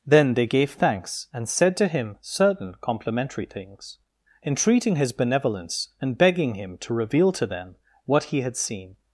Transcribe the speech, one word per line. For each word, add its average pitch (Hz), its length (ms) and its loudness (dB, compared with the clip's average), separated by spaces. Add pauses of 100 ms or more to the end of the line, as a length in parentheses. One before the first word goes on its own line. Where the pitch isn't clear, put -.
Then 143 280 6
they 120 140 2
gave 139 240 2
thanks - 600 -2
and 117 160 -8
said 185 300 2
to 208 100 2
him 120 340 -4
certain 196 600 0
complimentary 113 640 -4
things, - 540 -16 (440)
entreating 214 520 2
his 139 180 0
benevolence 123 760 -2 (120)
and 131 160 -4
begging 170 380 2
him 92 240 -10
to - 160 -6
reveal 143 400 2
to 120 120 -2
them 92 300 -10 (300)
what 143 180 2
he 147 160 -2
had 123 160 -6
seen. 95 400 -8 (180)